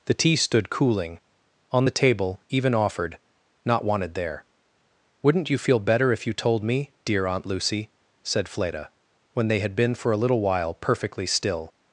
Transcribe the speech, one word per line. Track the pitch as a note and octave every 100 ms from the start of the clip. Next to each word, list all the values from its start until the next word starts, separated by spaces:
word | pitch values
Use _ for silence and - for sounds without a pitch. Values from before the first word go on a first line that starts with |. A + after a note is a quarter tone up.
The | -
tea | A#2+ E3
stood | D#3+ - A#2 G2
cooling | - C3+ G#2 E2 E2 _ _ _ _ _
on | B2+
the | C3+
table, | - C3 G#2+ F#2+ G2 _
even | C3 B2+
offered; | A2+ G#2 - E2+ - _ _ _ _
not | B2 A#2
wanted | G#2 G#2 F2+
there. | F2+ E2 C#2+ _ _ _ _ _ _ _ _
"Wouldn't | C#3 E3+ D3
you | C3+
feel | - A#2+
better | G#2 A2+ C3
if | A2
you | -
told | - A#2+ A2+
me, | G#2+ C3 C#3+ _
dear | - G2+ F#2
aunt | F#2
Lucy?" | F#2+ F#2+ - G#2 G#2+ _ _ _
said | - A2 F#2+
Fleda, | - F2+ D#2 D2+ _ _ _ _
when | - A2
they | G#2+
had | G2+
been | G2 A#2+
for | A#2+ B2
a | G#2+
little | B2 A#2+
while | G2 F#2 E2
perfectly | - - A#2+ G#2 - F#2
still. | - G#2+ E2 E2 _ _